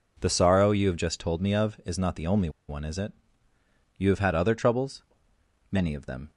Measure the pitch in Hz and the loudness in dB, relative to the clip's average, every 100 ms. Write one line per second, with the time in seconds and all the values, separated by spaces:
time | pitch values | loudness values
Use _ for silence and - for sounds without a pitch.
0 | _ _ 92 - 90 95 104 104 98 85 | _ _ -4 2 4 6 4 4 0 0
1 | 85 - 90 85 98 104 107 - - 87 | -4 -4 -4 -2 0 0 -2 -6 -8 -4
2 | 90 82 80 104 85 - - 73 76 87 | -4 -4 -2 0 -2 -6 -12 -8 -6 -6
3 | 104 _ _ _ _ _ _ _ _ _ | -8 _ _ _ _ _ _ _ _ _
4 | 95 92 98 82 90 113 123 117 135 - | 0 2 2 2 0 2 0 0 -4 -10
5 | _ _ _ _ _ _ _ 98 87 73 | _ _ _ _ _ _ _ -2 0 -4
6 | 65 65 73 | -8 -12 -12